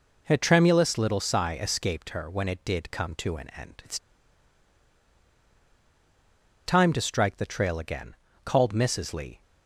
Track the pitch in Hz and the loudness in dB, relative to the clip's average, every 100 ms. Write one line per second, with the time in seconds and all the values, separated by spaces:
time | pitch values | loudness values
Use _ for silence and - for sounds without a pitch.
0 | _ _ - 156 - 170 170 170 165 - | _ _ -2 0 6 6 8 6 4 0
1 | 110 101 - 110 85 82 101 - 98 80 | 0 -2 0 -2 -2 -4 -6 -4 -4 -4
2 | - 90 78 95 95 92 - 87 - - | -8 -10 -6 -4 -4 -4 -4 -4 -4 -8
3 | 85 80 95 78 - - 64 - - - | -8 -6 -6 -6 -10 -16 -18 -18 -14 -14
4 | _ _ _ _ _ _ _ _ _ _ | _ _ _ _ _ _ _ _ _ _
5 | _ _ _ _ _ _ _ _ _ _ | _ _ _ _ _ _ _ _ _ _
6 | _ _ _ _ _ _ - 180 180 127 | _ _ _ _ _ _ 0 4 4 2
7 | - - 101 - 104 - 95 82 80 69 | -2 0 0 0 -8 -2 -2 -2 -6 -10
8 | 60 - _ _ - 139 123 107 123 - | -10 -20 _ _ 0 2 2 2 -2 -2
9 | - 80 67 58 _ _ | -6 -8 -10 -16 _ _